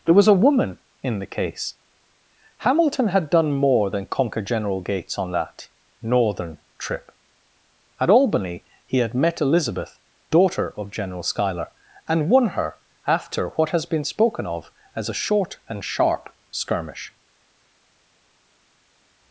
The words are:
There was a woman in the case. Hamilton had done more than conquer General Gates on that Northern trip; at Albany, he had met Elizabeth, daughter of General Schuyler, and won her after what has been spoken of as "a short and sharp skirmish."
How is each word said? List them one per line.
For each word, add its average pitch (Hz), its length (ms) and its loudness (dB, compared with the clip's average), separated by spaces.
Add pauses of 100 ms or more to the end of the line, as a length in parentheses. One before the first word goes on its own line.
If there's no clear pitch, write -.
There 170 100 6
was 196 120 8
a 196 140 6
woman 196 380 2 (240)
in 113 160 0
the 95 80 -6
case. - 480 -6 (840)
Hamilton 269 500 2
had 165 200 0
done 160 220 4
more 131 400 2
than 98 160 -4
conquer - 340 -2
General 101 400 -2
Gates 95 360 -4
on 90 140 -4
that - 380 -6 (320)
Northern 110 560 -2 (220)
trip; - 320 -8 (880)
at 135 100 2
Albany, 160 560 2 (180)
he - 140 -2
had 117 160 0
met 143 280 0
Elizabeth, 135 580 0 (320)
daughter 156 440 2
of 101 140 -8
General 92 320 -6
Schuyler, 92 480 -4 (380)
and 160 240 0
won 247 260 2
her 80 200 -4 (280)
after 143 440 -2
what 156 200 -2
has 165 160 -2
been 156 180 -4
spoken 214 440 -2
of 85 240 -8 (240)
as 110 120 -6
"a 110 120 -6
short - 400 -2 (100)
and 104 160 -8
sharp - 480 -2 (160)
skirmish." - 640 -6 (2250)